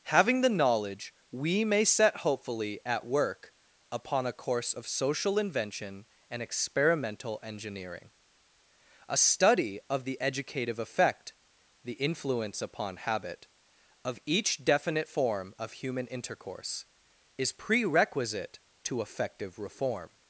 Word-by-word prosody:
Having 255 +1 +6
the 260 - +6
knowledge 110 - +1 0.2
we 165 - +1
may 215 0 +4
set 215 +1 +7
hopefully 110 -6 -2
at - - -1
work - - -1 0.4
upon 130 -2 -2
a 125 - -2
course 120 0 -1
of 120 - -10
social 155 +9 0
invention 105 - -3 0.2
and 120 0 -6
experimental 115 -4 0
engineering. 100 -5 -10 1.0
A - - -1
study 100 +1 +6
of 135 -2 -1
the 130 0 -6
educative 135 -3 -2
effect, 115 -1 +1 0.5
the 120 0 -7
influence 135 - -2
upon - - -6
habit, - - -4 0.6
of 125 -4 -5
each 160 - +2
definite 155 +3 +2
form 100 -5 -2
of 110 0 -8
human 130 -2 -5
intercourse, 125 -3 -7 0.5
is 130 -1 +1
prerequisite 245 - +1 0.2
to - - -2
effective - - -7
reform. - - -5
130 Hz, 120 wpm, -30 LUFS, 110-155 Hz, 1.0 s, set